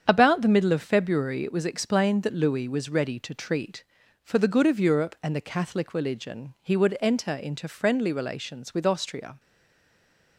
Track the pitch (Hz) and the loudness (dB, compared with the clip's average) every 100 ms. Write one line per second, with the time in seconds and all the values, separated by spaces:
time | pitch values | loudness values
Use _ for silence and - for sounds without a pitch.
0 | - 202 254 330 226 202 190 156 - 202 | 4 6 6 6 4 4 4 0 2 0
1 | 185 165 135 131 147 175 156 - - 196 | 2 0 0 -4 -4 -4 -4 -6 0 2
2 | 196 202 208 175 156 131 123 143 135 156 | 2 2 0 0 0 0 -4 -6 -2 -2
3 | 139 120 - 151 - 156 113 - _ _ | -2 -6 -10 -14 -4 -4 -4 -14 _ _
4 | _ _ _ 226 208 240 302 226 180 151 | _ _ _ 2 4 4 4 4 2 2
5 | 165 - 156 151 - 180 175 190 160 170 | 0 -6 -4 -4 -4 -6 -4 -4 -4 -4
6 | 139 120 - 117 135 - - 190 196 196 | -4 -6 -10 -12 -14 -14 -2 2 2 2
7 | 220 240 - 139 147 147 160 - 208 254 | 0 0 -2 -6 -6 -8 -8 -2 0 2
8 | 202 139 127 127 - 127 127 175 185 185 | -2 -2 -6 -8 -12 -14 -8 -2 0 0
9 | - 135 - 135 _ _ _ _ _ _ | -6 -10 -14 -18 _ _ _ _ _ _
10 | _ _ _ | _ _ _